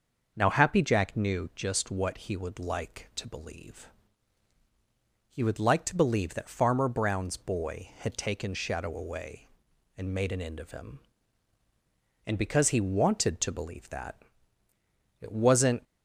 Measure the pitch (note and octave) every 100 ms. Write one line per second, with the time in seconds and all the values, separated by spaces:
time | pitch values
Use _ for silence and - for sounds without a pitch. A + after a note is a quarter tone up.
0 | _ _ _ - G2 - D3 G#2+ - A2
1 | G2 A2+ G2+ F#2 - - G2 F#2+ - F#2+
2 | F#2 - - F#2+ F2+ F2+ F2 F2 - -
3 | - - A2+ - D#2 - - - - _
4 | _ _ _ _ _ _ _ _ _ _
5 | _ _ _ - A2+ G#2+ A2 D3+ - F3
6 | C#3 A2+ E2 - - - A#2+ B2+ C3+ A#2+
7 | G#2+ F#2+ F#2 - - F2+ D#2 D#2 G2 -
8 | A2 - - G2+ G2+ F#2 - F2+ F2 D#2+
9 | E2+ E2 E2 - - _ _ _ _ -
10 | F#2 F#2+ F#2+ F#2 E2+ D#2 E2+ - - C#3
11 | _ _ _ _ _ _ _ _ _ _
12 | _ _ - G#2+ G#2+ C#3+ D3 B2 G2 F#2+
13 | D#3+ G#3+ G#2 E2 - - D#2+ - - C#2
14 | - - - _ _ _ _ _ _ _
15 | _ _ A2 A2 A#2 B2+ C3 A#2+ _ _